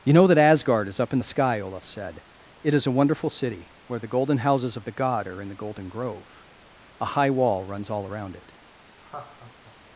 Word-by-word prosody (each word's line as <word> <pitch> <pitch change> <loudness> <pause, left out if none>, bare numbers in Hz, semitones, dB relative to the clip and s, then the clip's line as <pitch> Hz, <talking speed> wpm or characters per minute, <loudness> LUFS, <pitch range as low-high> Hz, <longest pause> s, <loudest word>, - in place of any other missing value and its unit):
"You 140 - +4
know 175 +3 +10
that 175 -3 +6
Asgard 145 -9 +5
is 100 - -8
up 125 +2 -1
in 130 - +3
the 125 - 0
sky," 130 -6 +1
Olaf 95 -1 -11
said. - - -9 0.4
"It 150 - +1
is 145 -2 +3
a 135 - +1
wonderful 140 +3 +2
city 125 -7 -5 0.2
where 120 -1 -5
the 115 - -11
golden 135 +5 +1
houses 130 -2 +1
of 120 - -11
the - - -9
god 130 -6 -2
are 95 +1 -10
in 100 - -11
the 100 - -13
golden 105 -2 -11
grove. 120 +7 -10 0.5
A - - -2
high 140 -1 +1
wall 125 -8 +1
runs 100 +2 -9
all 105 -2 -5
around 100 -2 -10
it. 90 +1 -21
120 Hz, 210 wpm, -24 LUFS, 100-140 Hz, 0.5 s, know